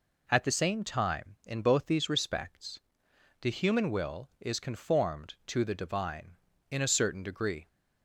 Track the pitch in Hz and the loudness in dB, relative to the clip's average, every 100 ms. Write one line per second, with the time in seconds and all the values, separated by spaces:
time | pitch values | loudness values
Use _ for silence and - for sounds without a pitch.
0 | _ _ _ 123 - - 170 214 202 131 | _ _ _ 2 4 2 0 0 -2 0
1 | 98 78 - - - 113 113 139 - 160 | 0 -2 -6 -20 -8 0 4 4 4 0
2 | - 151 - - - _ - - _ _ | 2 -2 -2 -4 -6 _ -16 -16 _ _
3 | _ _ _ _ 123 - 185 226 190 101 | _ _ _ _ -4 0 2 2 2 0
4 | 78 85 131 _ - 117 - 113 - 156 | -2 -6 -12 _ -6 -4 -6 -8 2 2
5 | 98 76 - - - 123 110 95 90 98 | 2 -4 -12 -16 -4 0 0 -2 -2 -2
6 | 90 76 90 90 _ _ _ 139 135 - | -2 -6 -14 -20 _ _ _ -4 0 2
7 | 107 87 95 92 110 78 - _ _ _ | 2 0 -8 -4 -4 -4 -10 _ _ _